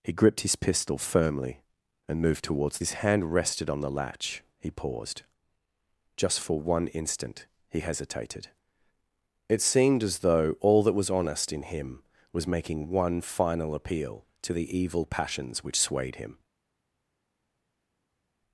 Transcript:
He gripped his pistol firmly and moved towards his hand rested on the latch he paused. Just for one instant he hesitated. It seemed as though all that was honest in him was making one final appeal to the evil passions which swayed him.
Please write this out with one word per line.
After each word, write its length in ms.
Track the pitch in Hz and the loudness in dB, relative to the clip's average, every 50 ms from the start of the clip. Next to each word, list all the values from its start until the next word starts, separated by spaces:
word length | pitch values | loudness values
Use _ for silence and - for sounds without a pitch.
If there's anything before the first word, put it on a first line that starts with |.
| _ | _
He 100 | - 82 | -6 4
gripped 280 | - 107 110 - - | 8 8 8 8 6
his 140 | - 98 - | -2 -2 -2
pistol 420 | - - 98 90 - - - 73 | 0 0 0 0 0 0 -2 -4
firmly 640 | 67 - - - 90 80 78 73 69 65 64 64 - _ _ _ _ _ _ _ _ _ | -4 -4 2 4 4 4 4 0 -2 -4 -6 -6 -10 _ _ _ _ _ _ _ _ _
and 140 | - 78 82 | -4 -2 2
moved 220 | 82 82 76 - - | 2 2 2 2 -2
towards 360 | - 78 71 73 73 - - | -2 0 0 0 -2 -2 -4
his 260 | 87 - - - - | -6 -6 -4 0 2
hand 280 | 104 104 104 90 78 82 | 2 2 2 2 2 0
rested 360 | 90 82 - - - 82 76 | 0 0 0 -4 -4 -4 -4
on 120 | 73 71 | -2 -2
the 100 | 73 69 | -4 -4
latch 520 | 69 71 69 64 - - - - - - _ _ _ _ | -2 -4 -4 -6 -8 -8 -8 -8 -8 -10 _ _ _ _
he 120 | - 80 | -10 -8
paused. 520 | - - - 69 62 55 55 - - - - _ _ _ _ _ _ _ _ _ _ _ _ _ _ _ _ _ _ | -8 -6 -6 -6 -6 -6 -8 -10 -12 -14 -16 _ _ _ _ _ _ _ _ _ _ _ _ _ _ _ _ _ _
Just 240 | - - 90 - - | 0 0 0 0 -2
for 200 | - - 85 76 | -2 -2 -2 -2
one 260 | 76 85 85 82 85 - | 2 0 2 2 0 -2
instant 580 | - 82 80 - - - - 58 - - - _ _ _ _ _ | -4 -6 -4 -4 -6 -6 -8 -10 -10 -14 -20 _ _ _ _ _
he 120 | - 82 | -6 -4
hesitated. 680 | 80 87 78 - 71 _ - - 55 - - 50 - - _ _ _ _ _ _ _ _ _ _ _ _ _ _ _ _ _ _ _ - | -4 -4 -6 -6 -8 _ -8 -10 -8 -10 -12 -14 -14 -18 _ _ _ _ _ _ _ _ _ _ _ _ _ _ _ _ _ _ _ 0
It 120 | 110 104 | 0 2
seemed 420 | - - - 135 131 139 139 123 110 | 2 2 4 6 6 6 4 4 2
as 160 | 98 87 - | -2 -2 2
though 360 | - 90 82 82 78 80 - - | 2 4 4 4 4 2 0 2
all 220 | - 101 107 107 101 | 4 6 6 8 6
that 120 | 110 95 | 4 2
was 140 | 101 95 - | 2 0 0
honest 420 | 95 92 87 80 73 - - - | 0 0 0 0 -2 -4 -4 -4
in 120 | 80 73 69 | -4 -8 -6
him 400 | - 87 78 69 65 64 62 _ _ _ _ _ _ - | -6 -6 -6 -6 -8 -10 -14 _ _ _ _ _ _ -4
was 140 | 87 78 | -4 -2
making 420 | 90 90 82 80 - 80 78 73 80 | 0 -2 -2 -2 -4 -4 -4 -4 0
one 320 | 92 95 90 87 87 87 | 0 0 2 2 0 -2
final 520 | - - - - 92 85 85 82 80 78 76 | -4 -4 0 0 2 2 2 -2 -2 -4 -4
appeal 520 | 73 _ - 92 80 73 62 53 - _ _ _ _ - | -6 _ -4 -4 -4 -4 -6 -8 -14 _ _ _ _ -8
to 100 | - 90 | -4 -4
the 240 | 85 82 - 92 | -4 -4 -2 -2
evil 280 | 90 92 85 85 87 78 | -2 -2 0 -2 -2 -2
passions 580 | - - - 80 - - - 67 62 58 - - | -2 -4 -4 -4 -4 -4 -8 -8 -8 -10 -10 -10
which 160 | 71 - - | -4 -2 -2
swayed 380 | - - 71 67 65 64 64 | 0 0 -2 -4 -4 -4 -8
him. 220 | - 55 53 - _ _ _ _ _ _ _ _ _ _ _ _ _ _ _ _ _ _ _ _ _ _ _ _ _ _ _ _ _ _ _ _ _ _ _ _ _ _ _ _ _ _ _ | -10 -12 -12 -12 _ _ _ _ _ _ _ _ _ _ _ _ _ _ _ _ _ _ _ _ _ _ _ _ _ _ _ _ _ _ _ _ _ _ _ _ _ _ _ _ _ _ _